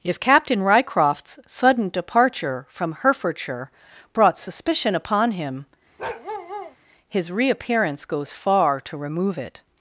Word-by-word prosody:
If 180 0 -3
Captain 265 -5 +4
Ryecroft's 200 - +2
sudden 250 -6 +2
departure 180 - 0
from 165 -3 -6
Herefordshire 165 - -1 0.4
brought - - +4
suspicion 315 - -1
upon 210 +7 0
him, 140 -6 -8 1.4
his 180 -4 -4
reappearance 225 - 0
goes 145 -3 -6
far 190 -9 +2
to 155 - -11
remove 170 +7 -4
it. - - -11
190 Hz, 110 wpm, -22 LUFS, 150-240 Hz, 1.4 s, Captain